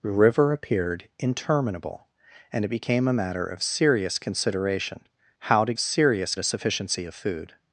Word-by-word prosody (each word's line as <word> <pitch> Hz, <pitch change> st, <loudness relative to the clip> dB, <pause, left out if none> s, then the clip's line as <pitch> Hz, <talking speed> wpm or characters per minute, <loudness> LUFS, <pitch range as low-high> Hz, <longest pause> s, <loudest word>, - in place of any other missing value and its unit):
The 110 Hz, -, -3 dB
river 115 Hz, +8 st, +5 dB
appeared 90 Hz, -10 st, -2 dB
interminable, 125 Hz, -, -2 dB, 0.4 s
and 110 Hz, -3 st, -1 dB
it -, -, -4 dB
became 120 Hz, +2 st, 0 dB
a 130 Hz, -, +3 dB
matter 90 Hz, -6 st, -2 dB
of 90 Hz, 0 st, -10 dB
serious 110 Hz, -, +2 dB
consideration 95 Hz, 0 st, -2 dB, 0.4 s
how 110 Hz, -1 st, +5 dB
to 120 Hz, -, -1 dB
serious 120 Hz, -, +2 dB
a -, -, -5 dB
sufficiency 90 Hz, -, -1 dB
of 85 Hz, -, -13 dB
food. -, -, -7 dB
110 Hz, 150 wpm, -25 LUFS, 95-125 Hz, 0.4 s, river